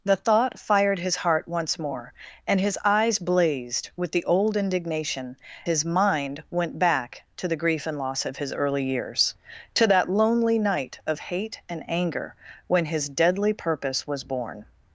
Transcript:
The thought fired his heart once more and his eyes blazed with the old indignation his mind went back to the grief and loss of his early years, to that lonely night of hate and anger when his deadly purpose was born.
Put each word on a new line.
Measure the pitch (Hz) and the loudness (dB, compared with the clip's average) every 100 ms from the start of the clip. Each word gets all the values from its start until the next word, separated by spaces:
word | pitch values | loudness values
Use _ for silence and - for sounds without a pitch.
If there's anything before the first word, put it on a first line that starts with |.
The | 196 | 2
thought | 196 - 214 247 - | 2 4 4 4 -4
fired | - 202 202 190 | 2 2 4 0
his | 180 | -2
heart | - 180 156 - | 0 2 0 0
once | 170 160 - | -4 -4 -4
more | 151 131 123 - - - - | -4 -6 -10 -18 -20 -12 -2
and | 196 | 0
his | 196 196 | 0 0
eyes | 208 208 226 220 | 2 2 2 0
blazed | 175 180 165 139 120 - - | 0 2 2 0 -4 -8 -8
with | - 175 | -6 -2
the | 175 | -2
old | - 180 214 208 | 2 2 2 0
indignation | 196 180 165 156 151 135 127 127 - - | 0 -2 -2 -4 -4 -6 -8 -14 -18 -8
his | 170 156 | -2 0
mind | 160 170 202 156 139 143 - | 2 2 4 2 -2 -6 -4
went | 175 170 160 | -2 -2 2
back | 180 143 123 - _ - | 2 2 -2 -14 _ -6
to | 180 | -4
the | 156 | 0
grief | 165 160 160 | 0 0 -2
and | 151 | -4
loss | 131 131 | -4 -4
of | 135 139 | -6 -4
his | 139 | -6
early | 135 143 139 131 | -2 0 0 0
years, | 131 104 - - - - - - | -2 -2 -2 -2 -2 -20 -20 -8
to | - 220 | 0 4
that | 190 - | 4 4
lonely | 202 220 233 233 226 | 2 4 4 4 2
night | 208 170 127 - - | 2 0 -4 -8 -4
of | 202 | -4
hate | - 180 220 - - | -4 -6 -6 -10 -10
and | 165 - | -10 -4
anger | 170 175 139 - - - - _ | -2 0 -2 -8 -12 -20 -20 _
when | 180 156 | 0 2
his | 160 143 | -2 -4
deadly | 139 170 185 208 | 2 2 4 0
purpose | 214 170 156 135 135 - | 0 -2 -2 -2 -4 -4
was | 139 | -6
born. | - 131 110 208 220 _ _ | -4 -6 -4 -10 -14 _ _